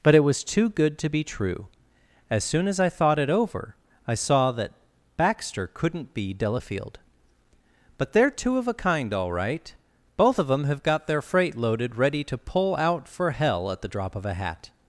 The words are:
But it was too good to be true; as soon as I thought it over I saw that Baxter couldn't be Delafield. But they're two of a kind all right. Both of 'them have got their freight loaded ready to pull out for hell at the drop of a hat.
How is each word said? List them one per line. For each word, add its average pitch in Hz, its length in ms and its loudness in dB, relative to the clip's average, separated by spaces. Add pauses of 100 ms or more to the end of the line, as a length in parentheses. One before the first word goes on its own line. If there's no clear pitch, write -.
But 151 120 8
it 156 60 10
was 143 220 2
too 220 260 0
good 156 300 0
to 156 100 -2
be 156 140 -2
true; 95 440 -6 (640)
as 110 140 0
soon 170 240 0
as 190 120 -2
I 185 100 4
thought 151 300 2
it 139 100 0
over 185 460 -2 (320)
I 117 80 0
saw 131 380 2
that 113 200 -6 (440)
Baxter 160 500 -2
couldn't 165 460 -6
be 98 200 -6
Delafield. 104 680 -4 (960)
But - 160 -4
they're 247 180 6
two 254 260 -2
of 247 100 -2
a 240 60 -2
kind 151 400 -2
all 92 180 -2
right. 98 440 -4 (420)
Both 226 240 4
of 147 80 0
'them 139 160 2
have 143 200 -2
got 156 240 0
their 151 140 0
freight 180 340 0
loaded 117 400 -2
ready 143 300 0
to 127 120 -6
pull 185 400 -2
out 165 300 0
for 175 240 -2
hell 98 400 0
at 95 100 -6
the 104 60 -8
drop 95 280 -6
of 98 100 -6
a 101 80 -2
hat. 90 360 -6 (180)